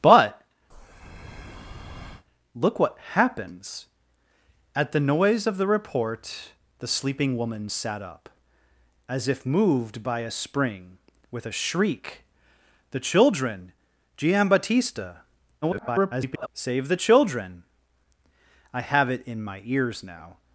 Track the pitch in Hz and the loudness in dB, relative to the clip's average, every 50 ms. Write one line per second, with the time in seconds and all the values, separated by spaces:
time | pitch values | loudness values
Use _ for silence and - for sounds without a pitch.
0 | - 156 220 196 117 104 - - _ _ _ _ _ _ - - - - - - | 10 10 10 10 8 4 -2 -12 _ _ _ _ _ _ -20 -20 -20 -20 -20 -20
1 | - - - - - - - - - - - - - - - - - - - - | -20 -20 -18 -16 -16 -16 -16 -16 -16 -16 -16 -16 -16 -16 -16 -16 -14 -14 -14 -14
2 | - - - - _ _ _ _ _ _ _ 120 120 123 - - 147 - - - | -14 -16 -16 -20 _ _ _ _ _ _ _ 0 0 2 4 2 0 0 0 -8
3 | - - - 180 233 247 - - 98 - 90 90 95 - - - - _ _ _ | -18 -2 2 2 2 2 2 -6 -12 -12 -14 -16 -16 -16 -16 -16 -18 _ _ _
4 | _ _ _ _ _ _ _ _ _ _ _ _ _ _ _ 139 147 - - 151 | _ _ _ _ _ _ _ _ _ _ _ _ _ _ _ -4 -4 0 0 0
5 | 143 139 143 160 190 202 220 226 202 226 196 185 196 196 214 214 208 - - 131 | 2 2 2 4 4 2 2 2 0 -4 -2 -2 0 0 0 -2 -2 -4 -4 -2
6 | 113 113 113 - - - - - - - _ _ _ _ _ _ 120 120 - - | -2 -2 -4 -8 -12 -16 -16 -16 -16 -20 _ _ _ _ _ _ -8 -6 -6 -4
7 | - 139 135 139 143 135 127 117 117 117 113 107 104 104 - - - 113 104 104 | -4 -4 -2 -2 -2 -2 0 -2 -4 -4 -6 -8 -8 -8 -8 -6 -6 -6 -6 -8
8 | 98 90 78 - _ - _ _ _ _ _ _ _ _ _ _ _ _ _ _ | -10 -14 -16 -18 _ -20 _ _ _ _ _ _ _ _ _ _ _ _ _ _
9 | _ - 127 135 104 131 135 - - 127 143 185 220 190 143 127 117 110 104 120 | _ -6 -6 -4 -2 -2 -2 -2 -2 0 2 4 4 4 4 2 0 -4 -10 -8
10 | 104 127 120 117 117 113 - - - - - 139 139 120 104 92 90 90 92 _ | -6 -6 -4 -4 -6 -6 -8 -8 -10 -6 -2 0 0 0 -2 -8 -16 -20 -20 _
11 | _ - _ _ _ _ - 117 - 113 101 - - - - 170 208 208 139 - | _ -20 _ _ _ _ -10 -10 -8 -8 -8 -6 -6 -4 0 0 0 0 -2 -6
12 | - - - - _ _ _ _ _ _ _ _ _ _ _ _ _ _ - 135 | -10 -18 -18 -18 _ _ _ _ _ _ _ _ _ _ _ _ _ _ -10 -8
13 | - - - 180 240 285 208 135 131 120 104 92 90 92 _ _ _ _ _ _ | -6 2 6 6 6 6 6 2 -4 -4 -6 -8 -16 -20 _ _ _ _ _ _
14 | _ _ _ - 147 160 190 202 208 190 196 185 - - 226 254 240 - - - | _ _ _ -2 0 2 4 4 6 6 4 4 4 2 2 2 2 0 -6 -8
15 | 98 90 87 - _ _ _ _ _ _ _ _ 151 160 185 - - - 120 190 | -10 -10 -14 -20 _ _ _ _ _ _ _ _ -2 -2 -2 -2 -4 0 0 0
16 | 196 190 123 131 127 131 - - - - _ - - 131 123 135 135 139 180 175 | 0 0 0 -4 -4 -4 -8 -10 -10 -12 _ -8 -4 -2 -2 -2 0 -2 -2 -2
17 | - - 226 269 294 196 127 117 98 92 90 87 85 _ _ _ _ _ _ _ | 4 6 6 6 6 4 -2 -6 -8 -8 -14 -18 -20 _ _ _ _ _ _ _
18 | _ _ _ _ _ _ _ _ _ _ _ _ _ _ - 127 117 - 139 143 | _ _ _ _ _ _ _ _ _ _ _ _ _ _ -8 -8 -4 2 4 4
19 | 139 123 127 - - 123 117 110 107 104 98 98 98 117 131 135 131 120 104 - | 4 4 0 -4 -6 -10 -8 -8 -8 -8 -10 -10 -6 -2 0 0 0 0 -4 -8
20 | - 95 85 82 78 87 - _ _ _ | -12 -14 -16 -16 -16 -20 -20 _ _ _